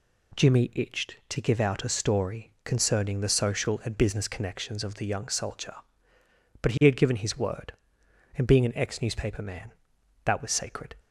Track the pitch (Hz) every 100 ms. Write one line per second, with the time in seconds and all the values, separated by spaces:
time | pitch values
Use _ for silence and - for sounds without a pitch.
0 | _ _ _ - 139 127 123 - - -
1 | - - _ - - 117 104 95 92 -
2 | - 101 92 110 - _ - 123 - 107
3 | 101 98 101 - 104 101 - 107 113 104
4 | 110 107 - - 95 - - 104 110 98
5 | 101 98 113 - 107 - - - _ _
6 | _ _ _ _ _ - - 117 147 135
7 | 135 113 104 - 107 - - - _ _
8 | _ _ _ - 120 135 120 123 127 -
9 | 117 - 107 - 101 87 117 _ _ _
10 | _ _ - 101 - - - - - -
11 | _